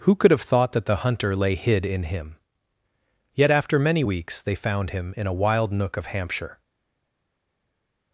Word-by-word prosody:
Who 190 +2 +6
could 205 0 +6
have 155 - +5
thought 125 0 +2
that 115 -4 -2
the 105 +3 0
Hunter 105 -5 -1
lay 95 0 +1
hid 105 -1 0
in 95 -2 -3
him? 80 -2 -8 1.0
Yet, 145 +1 +5
after 145 +1 +3
many 155 +2 +2
weeks, 95 - -3
they 100 - -2
found 100 -2 -3
him 95 -1 -7
in 105 - -5
a 95 - -2
wild 105 +3 +1
nook 100 -1 -3
of - - -6
Hampshire. 95 -4 -5
100 Hz, 175 wpm, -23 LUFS, 95-125 Hz, 1.0 s, Who